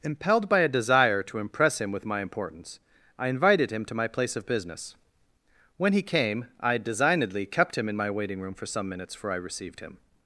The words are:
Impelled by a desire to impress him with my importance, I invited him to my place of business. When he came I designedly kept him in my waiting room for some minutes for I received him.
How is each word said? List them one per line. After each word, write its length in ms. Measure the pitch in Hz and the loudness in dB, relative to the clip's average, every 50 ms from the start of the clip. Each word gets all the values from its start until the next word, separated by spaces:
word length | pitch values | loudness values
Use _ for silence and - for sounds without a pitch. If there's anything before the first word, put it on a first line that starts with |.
| - | -4
Impelled 460 | 151 151 - - 180 214 233 208 190 | -6 -6 -2 2 2 2 2 4 4
by 120 | 208 190 | 4 4
a 60 | 170 | 4
desire 540 | 147 131 127 110 113 127 131 127 117 101 101 95 | 4 2 0 4 6 6 6 6 6 4 0 -2
to 140 | - - | -4 -6
impress 420 | 110 104 104 - - 151 156 - - | -8 -8 -8 0 2 2 2 2 -2
him 120 | 113 101 | -4 -4
with 140 | 98 98 - | -4 -6 -4
my 160 | 110 104 101 | -4 -4 -4
importance, 580 | 98 90 - 110 98 85 78 82 85 - - - _ _ _ _ _ _ _ - | -6 -6 -6 -8 -8 -8 -10 -14 -18 -18 -20 -20 _ _ _ _ _ _ _ -6
I 80 | 127 | -4
invited 440 | 127 127 131 160 196 208 170 135 - | -4 0 4 6 6 6 6 4 0
him 140 | 110 110 107 | 0 -6 -6
to 80 | - - | -4 -4
my 140 | 113 113 | -4 -4
place 280 | 117 - - 127 113 - | -2 0 -2 -2 -2 -2
of 120 | 117 101 | -8 -4
business. 480 | - 123 110 85 85 80 - - - - _ _ _ _ _ _ _ _ _ _ _ _ _ _ _ _ | -2 -4 -2 -2 -6 -12 -12 -14 -16 -16 _ _ _ _ _ _ _ _ _ _ _ _ _ _ _ _
When 160 | - 180 202 196 | 0 2 4 4
he 80 | 202 | 2
came 440 | 185 - - 156 123 107 104 117 120 - _ - | 0 2 0 2 2 2 0 -4 -6 -10 _ -2
I 180 | - 120 120 117 | 0 0 0 0
designedly 680 | 101 117 110 101 139 156 180 170 123 95 95 101 98 | -2 -4 0 2 4 4 4 2 0 0 -2 -6 -6
kept 320 | - - 165 180 - - | -2 2 2 2 2 0
him 100 | 135 110 | -4 -4
in 80 | 107 104 | -4 -2
my 140 | 104 104 104 | -2 -4 -2
waiting 320 | 101 104 104 98 98 95 | -2 -4 -4 -4 -6 -8
room 140 | 95 95 95 | -8 -10 -10
for 100 | - - | -10 -10
some 240 | 98 - 110 98 95 | -8 -6 -6 -6 -6
minutes 240 | 92 90 92 - - | -8 -8 -10 -12 -12
for 180 | - - 104 | -8 -6 -6
I 40 | 92 | -4
received 440 | 90 90 87 - - 98 85 - - | -4 -6 -8 -10 -10 -10 -12 -12 -14
him. 180 | - 80 95 - _ _ _ _ _ | -16 -16 -16 -20 _ _ _ _ _